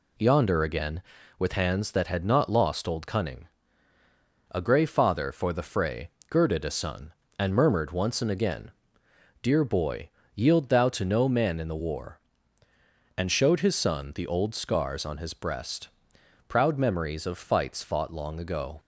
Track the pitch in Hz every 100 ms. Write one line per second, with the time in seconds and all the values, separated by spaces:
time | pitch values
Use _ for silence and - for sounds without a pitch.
0 | _ _ 110 147 107 82 80 78 76 85
1 | - - - _ 92 - 90 95 107 95
2 | 87 90 92 135 - 110 85 - - 82
3 | - 110 80 64 - _ _ _ _ _
4 | _ _ _ _ _ 90 90 139 160 -
5 | 117 78 69 - 90 82 - 104 80 60
6 | 87 _ _ 160 160 85 73 - 82 53
7 | 71 _ _ - 98 98 156 92 76 90
8 | 107 - 113 95 104 62 107 _ _ _
9 | _ _ _ _ 117 151 135 95 76 58
10 | - _ _ - 123 170 131 123 123 -
11 | 92 110 135 120 107 82 80 78 82 69
12 | - - _ _ _ _ _ _ _ _
13 | _ - 92 - 135 175 196 - 95 76
14 | 69 - 85 87 107 - - 82 69 71
15 | 76 76 82 - 87 67 - - - _
16 | _ _ _ _ _ 117 147 143 131 87
17 | 80 78 90 87 - 101 67 - - 78
18 | 78 80 76 78 85 80 69 78